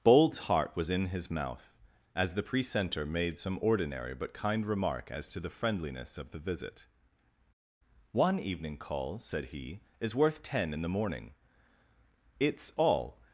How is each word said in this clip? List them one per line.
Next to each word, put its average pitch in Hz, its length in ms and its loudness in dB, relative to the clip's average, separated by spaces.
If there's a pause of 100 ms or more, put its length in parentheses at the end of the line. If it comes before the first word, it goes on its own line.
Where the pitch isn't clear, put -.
Bold's 147 360 8
heart 82 340 2
was 82 160 -2
in 92 180 2
his 87 220 -4
mouth, 69 460 -4 (400)
as 90 180 2
the 101 80 0
precentor 101 640 0
made 85 320 -2
some 95 220 -4
ordinary 71 560 0
but - 180 -6
kind 107 320 -2
remark 92 460 -2
as 76 160 -8
to 90 140 -8
the 82 80 -6
friendliness 78 680 -4
of 69 140 -10
the 80 80 -10
visit. 78 460 -6 (1300)
"One 180 260 4
evening 80 380 -4
call," 73 420 -6
said 73 280 -6
he, 71 340 -10 (180)
"is 113 160 -4
worth 151 260 2
ten 87 320 -2
in 78 80 -4
the 87 140 -2
morning. 71 380 -4 (1040)
It's - 380 0
all 73 420 2 (140)